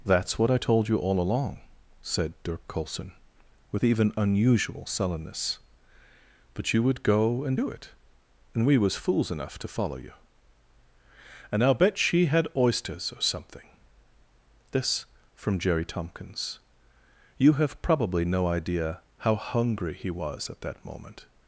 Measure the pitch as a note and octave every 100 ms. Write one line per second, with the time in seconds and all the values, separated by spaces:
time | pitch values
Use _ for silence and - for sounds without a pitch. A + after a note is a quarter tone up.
0 | G2+ F#2 - - A2+ G#2 - A2+ A2 A2
1 | F#2 G2 F2 B2 B2 C2 - - - -
2 | - - D#2 - - E2 - D#3+ D3+ -
3 | F#2 - - _ - _ _ G#2 A#2+ A2+
4 | G#2+ - G2+ G2 A#2+ A#2 - - - -
5 | F#2+ E2 D#2 - - - - _ _ -
6 | - - - _ _ - - A2+ B2 B2+
7 | - G#2 A2+ A#2+ C#3+ C3 C4 - - -
8 | - _ _ _ _ A#2 A#2+ C#3 G2 -
9 | - F3+ A#2 D#2+ C2+ - - - F#2 C2
10 | A#1+ - _ _ _ _ _ _ _ _
11 | _ - - - - G#2+ B2+ A#2+ F#3+ G3+
12 | - E3+ E3+ E3 E3 - B2 A#2 - D#2
13 | - - - D#2+ - - - _ - _
14 | _ _ _ _ _ _ _ C3 - -
15 | - _ _ _ - F#2+ F#2 E2 E2 F#2
16 | E2 - G2 - - - _ _ _ _
17 | _ _ _ _ C3+ C#3+ D3+ - - D#3
18 | G#2 F2 F2 F#2 F2+ E2+ E2 F2 D#2+ E2
19 | _ _ A2+ G#2+ - A#2+ A#2+ G#2+ E2+ D#2
20 | F#2+ E2+ D#2 - - - - - - D2+
21 | - - - _